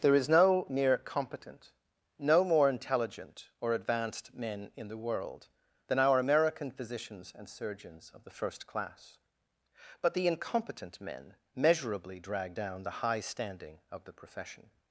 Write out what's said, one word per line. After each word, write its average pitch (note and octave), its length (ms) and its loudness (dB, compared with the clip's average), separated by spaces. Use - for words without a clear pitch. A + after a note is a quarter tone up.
There C#3 140 8
is C3+ 120 4
no F3+ 400 6
mere C3 300 4
competent, - 760 -8
no D#3 260 6
more D#3+ 240 6
intelligent A#2 840 -2
or A#2 120 0
advanced A2+ 600 -2
men G#2 420 -8
in A2+ 120 -10
the G#2+ 100 -8
world G2 500 -6
than C3 100 2
our C3+ 220 6
American D3 500 2
physicians A2+ 640 -10
and G#2 140 -14
surgeons G2 680 -10
of - 80 -20
the - 80 -18
first - 340 -6
class. - 540 -8
"But E3+ 120 2
the F#3 160 2
incompetent E3 720 -2
men D2+ 340 -10
measurably A2+ 680 0
drag F#2 340 -4
down F#2+ 300 -6
the F2+ 180 -8
high A2+ 200 0
standing F2+ 580 -10
of F#2+ 160 -12
the - 80 -16
profession. - 560 -14